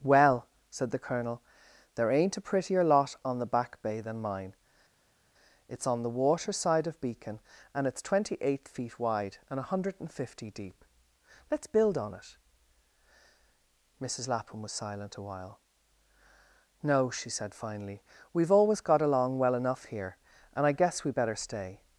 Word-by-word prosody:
"Well," 140 -2 +7 0.2
said - - -3
the - - -3
Colonel, 120 -1 -4 0.5
"there 115 -1 +1
ain't 165 +8 +4
a - - -7
prettier 190 -2 +2
lot 140 -4 +5
on 130 -2 -2
the 120 - -2
Back 120 +2 -1
Bay 110 +1 -3
than 110 0 -8
mine. 95 -3 -6 1.1
It's - - -8
on 120 -2 +1
the 120 - -2
water 145 - +2
side 170 -5 +2
of 165 0 -7
Beacon, 115 -4 -7 0.3
and 140 -1 -1
it's 130 - -2
twenty 200 +1 0
eight 140 0 -1
feet 120 -3 -9
wide 110 -4 -2
and 135 0 -5
a 130 - -8
hundred 190 0 -2
and 160 -1 -10
fifty 120 -4 -9
deep. 100 -3 -14 0.7
Let's 300 0 -2
build 220 -2 +4
on 105 -2 -6
it." - - -18 1.6
Missus 130 -1 -4
Lapham 110 -2 -4
was 105 - -8
silent 100 -1 -7
a - - -10
while. 95 -2 -12 1.2
"No," 135 -4 +3
she 120 - -5
said 105 -3 -4
finally; 105 -3 -9 0.3
"we've 170 +2 +2
always 210 0 +7
got 155 -2 +5
along 130 -2 +3
well 125 -1 +4
enough 125 +1 -1
here, 95 -5 -8 0.4
and 140 +3 +2
I 145 - +7
guess 170 +3 +2
we 145 - 0
better 115 -5 0
stay." 100 -2 -7
125 Hz, 165 wpm, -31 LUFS, 110-150 Hz, 1.6 s, Well